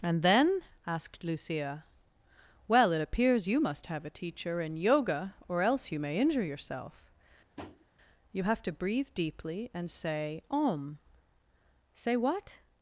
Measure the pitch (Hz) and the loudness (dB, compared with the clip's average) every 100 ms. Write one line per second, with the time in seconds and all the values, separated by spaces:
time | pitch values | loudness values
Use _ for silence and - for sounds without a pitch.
0 | 175 170 175 214 311 381 - _ - 165 | 2 4 6 6 6 2 -4 _ -6 -6
1 | - - 170 160 - 156 143 151 - _ | -6 -8 -6 -6 -4 -4 -4 -8 -14 _
2 | _ _ _ - - - - 233 214 160 | _ _ _ -20 -20 -20 4 6 6 2
3 | 151 - 247 247 175 262 254 147 - 156 | 0 2 4 4 2 2 0 -2 -8 -8
4 | 151 - 175 - 175 170 160 160 190 294 | -8 -10 -10 -8 -6 -4 -4 -2 4 4
5 | 220 147 190 - - 175 196 269 - 151 | 2 -4 -6 -14 -6 0 2 0 -2 -4
6 | 147 160 294 285 175 143 - 131 - - | -4 0 2 2 -2 -6 -8 -10 -10 -18
7 | - _ _ - _ - - - _ _ | -20 _ _ -20 _ -16 -16 -18 _ _
8 | - _ _ 190 185 226 - 160 180 240 | -20 _ _ -4 0 0 -2 -4 -2 -2
9 | 277 - 160 - 160 175 240 180 175 - | -2 -4 -4 -4 -8 -8 -8 -8 -6 -6
10 | 170 151 151 160 _ 285 294 156 143 151 | -4 -4 -4 -8 _ 2 2 0 -6 -12
11 | _ - _ _ _ _ _ _ _ - | _ -20 _ _ _ _ _ _ _ -8
12 | 233 240 247 381 - - _ _ | -2 0 2 -2 -6 -20 _ _